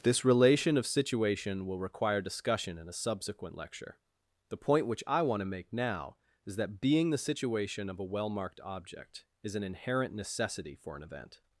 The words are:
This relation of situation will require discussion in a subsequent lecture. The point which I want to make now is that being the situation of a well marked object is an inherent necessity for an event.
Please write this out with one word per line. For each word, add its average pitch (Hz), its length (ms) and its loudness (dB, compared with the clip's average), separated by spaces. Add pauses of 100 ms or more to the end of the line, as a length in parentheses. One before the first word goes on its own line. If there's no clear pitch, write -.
This 123 220 4
relation 131 520 8
of 120 100 0
situation 104 800 0
will 92 100 -4
require 101 440 0
discussion 92 580 -4
in 82 100 -14
a 87 40 -14
subsequent 101 600 -6
lecture. - 440 -12 (500)
The 110 80 -6
point 143 300 2
which 113 180 -4
I 147 160 0
want 117 200 2
to 98 40 -2
make 95 260 -6
now 110 440 -4 (300)
is 98 100 -8
that 101 260 -4
being 156 300 4
the 143 80 0
situation 107 680 -2
of 92 120 -8
a 101 40 -4
well 101 260 -2
marked 101 340 -4
object 92 600 -12 (180)
is 101 100 -6
an 101 100 -2
inherent 117 520 -2
necessity 87 600 -6
for 78 200 -12
an 73 80 -10
event. 71 380 -14 (180)